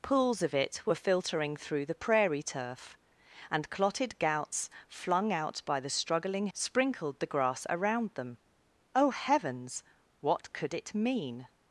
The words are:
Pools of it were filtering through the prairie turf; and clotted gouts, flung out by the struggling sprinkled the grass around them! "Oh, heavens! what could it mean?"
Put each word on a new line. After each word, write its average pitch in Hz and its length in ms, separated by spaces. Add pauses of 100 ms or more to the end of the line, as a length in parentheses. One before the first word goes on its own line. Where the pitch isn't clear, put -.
Pools 254 380
of 151 140
it - 280
were 170 120
filtering 160 640
through 143 260
the 156 100
prairie 196 480
turf; - 560 (520)
and 156 180
clotted 202 500
gouts, - 520 (180)
flung 180 420
out 156 360
by 143 160
the 139 80
struggling 190 640
sprinkled 240 680
the 160 80
grass 131 420
around 208 460
them! 123 220 (580)
"Oh, 269 160
heavens! 127 720 (380)
what - 320
could - 200
it - 220
mean?" 180 540 (220)